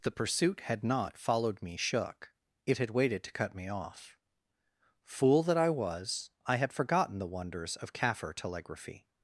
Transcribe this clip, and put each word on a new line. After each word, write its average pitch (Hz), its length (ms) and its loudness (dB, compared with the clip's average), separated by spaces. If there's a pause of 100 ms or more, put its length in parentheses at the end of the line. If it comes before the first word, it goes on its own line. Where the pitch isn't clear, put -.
The 131 80 0
pursuit - 520 0
had 107 220 -2
not 113 340 0
followed 117 440 2
me; 87 140 -8
shook - 560 -2 (340)
it 131 120 2
had 120 120 -2
waited 117 340 2
to - 80 -14
cut - 220 -2
me 92 140 -10
off. - 500 -8 (840)
Fool 135 400 6
that 170 160 2
I 165 120 4
was, 92 600 -4 (160)
I 127 100 2
had 131 160 0
forgotten 151 460 2
the 95 80 -2
wonders 87 500 -6
of - 160 -10
Kaffir 107 420 -2
telegraphy. - 720 -10 (160)